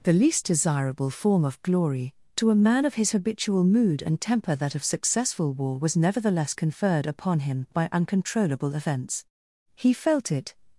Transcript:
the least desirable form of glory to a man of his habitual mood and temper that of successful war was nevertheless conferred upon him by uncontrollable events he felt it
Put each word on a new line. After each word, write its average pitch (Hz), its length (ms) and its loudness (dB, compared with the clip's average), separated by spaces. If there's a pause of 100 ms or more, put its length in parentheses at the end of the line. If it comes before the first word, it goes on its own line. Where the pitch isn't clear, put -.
the 175 100 4
least 254 340 2
desirable 139 640 0
form 190 340 2
of 135 160 -4
glory 147 540 -2 (220)
to 226 120 2
a 220 60 4
man 226 300 4
of 285 100 -2
his 214 160 0
habitual 202 520 0
mood 190 380 4
and 160 180 -2
temper 214 360 0
that 143 180 -4
of 147 100 -6
successful 170 720 -2
war 131 240 -4
was 151 180 -2
nevertheless 180 600 0
conferred 160 500 0
upon 156 360 -2
him 131 300 -4
by 165 200 -2
uncontrollable 175 840 -2
events 147 520 -4 (480)
he 247 180 2
felt 294 400 0
it 135 220 -4 (240)